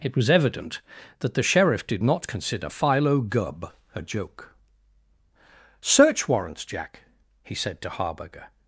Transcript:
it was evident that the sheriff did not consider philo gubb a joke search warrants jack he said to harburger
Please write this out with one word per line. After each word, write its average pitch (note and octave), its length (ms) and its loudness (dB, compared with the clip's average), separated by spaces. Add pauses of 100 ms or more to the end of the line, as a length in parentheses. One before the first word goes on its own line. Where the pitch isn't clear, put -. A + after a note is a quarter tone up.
it C3+ 140 -6
was A#2+ 140 2
evident C3+ 520 2 (380)
that - 160 -4
the C3 80 2
sheriff E3+ 420 4
did G2 180 -2
not D3 280 0
consider F2+ 420 -6
philo C#3+ 540 2
gubb F#2+ 520 -4 (220)
a E2 80 -8
joke - 540 -10 (1200)
search - 480 4
warrants F#2 360 -2
jack - 400 -12 (400)
he - 100 -10
said F#2 280 -6
to F2 80 -6
harburger E2 560 -8 (220)